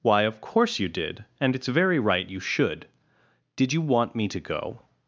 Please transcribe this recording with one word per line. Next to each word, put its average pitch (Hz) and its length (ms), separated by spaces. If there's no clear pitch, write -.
"Why, 104 200
of 110 180
course - 380
you 98 100
did, 85 360
and 131 160
it's 127 120
very 170 320
right 98 260
you 95 160
should. 85 480
Did 131 160
you 160 80
want 120 340
me 107 140
to 95 100
go?" - 440